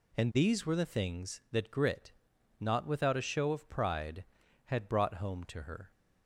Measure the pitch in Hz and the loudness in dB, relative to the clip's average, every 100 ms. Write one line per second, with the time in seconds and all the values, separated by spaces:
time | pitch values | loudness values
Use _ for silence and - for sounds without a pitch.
0 | _ - 117 123 185 220 156 165 165 117 | _ 0 2 4 4 2 0 -2 0 0
1 | 92 87 92 - _ 113 107 135 139 - | 0 -2 -8 -12 _ -2 0 0 2 0
2 | - _ _ _ _ _ 110 117 - 147 | -10 _ _ _ _ _ 0 0 0 0
3 | 139 131 - - 147 151 - - 101 80 | 2 2 -2 0 0 -2 -6 -2 0 0
4 | 76 78 - _ _ _ - 123 101 107 | -4 -8 -14 _ _ _ -4 -4 2 2
5 | 101 87 98 92 85 85 76 78 92 _ | 2 0 -4 -6 -8 -10 -10 -12 -14 _
6 | _ _ | _ _